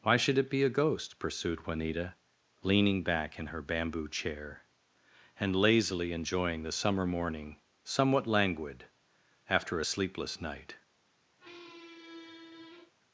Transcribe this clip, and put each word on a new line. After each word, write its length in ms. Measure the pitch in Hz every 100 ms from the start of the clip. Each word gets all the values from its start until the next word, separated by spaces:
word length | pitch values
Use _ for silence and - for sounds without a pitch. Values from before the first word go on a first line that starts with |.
"Why 140 | 107 120
should 220 | - 135
it 100 | 131
be 140 | 135
a 60 | 139
ghost?" 500 | 131 151 98 - -
pursued 480 | 80 - 87 80 -
Juanita, 480 | 80 80 82 90 - _ _ _ _
leaning 400 | 95 101 101 98
back 340 | 87 82 76 -
in 100 | 76
her 140 | 80
bamboo 460 | 73 82 82 82 76
chair, 560 | - 85 76 73 69 _ _ _ _ _ - - -
and 160 | 101
lazily 560 | 95 104 113 92 87 87
enjoying 520 | 85 80 92 87 82
the 80 | 80
summer 340 | - 107 95
morning, 540 | 90 87 85 80 76 76 _ _
somewhat 440 | - - 135 135 110
languid 580 | 107 98 80 73 65 - _ _ _ _ _ -
after 320 | 92 - 85
a 60 |
sleepless 580 | 76 - 92 87 73 -
night. 360 | 78 69 71 - _ _ _ _ _ _ 349 349 339 339 339 339 330 330 330 330 330 330 330 349 349 _ _